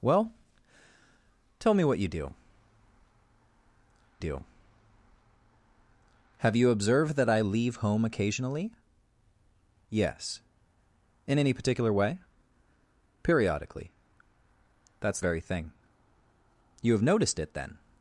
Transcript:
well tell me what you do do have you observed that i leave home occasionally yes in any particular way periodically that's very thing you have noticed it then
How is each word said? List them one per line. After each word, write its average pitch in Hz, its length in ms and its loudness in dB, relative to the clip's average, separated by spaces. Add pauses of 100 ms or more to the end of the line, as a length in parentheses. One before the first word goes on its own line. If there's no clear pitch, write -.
well 196 320 0 (1300)
tell 214 160 4
me 190 80 4
what 131 160 4
you 98 80 0
do 78 260 -6 (1800)
do 73 260 -8 (2000)
have 110 160 0
you 123 140 4
observed 123 460 2
that 127 140 0
i 110 120 4
leave 107 360 -2
home 107 280 0
occasionally 127 680 -4 (1160)
yes - 540 -4 (840)
in 139 120 0
any 139 160 2
particular 120 380 0
way 104 260 0 (1040)
periodically 98 680 0 (1080)
that's 101 220 -2
very 85 180 0
thing 82 320 -6 (1080)
you 117 120 2
have 104 100 2
noticed 185 340 2
it 80 160 -8
then 69 240 -10 (240)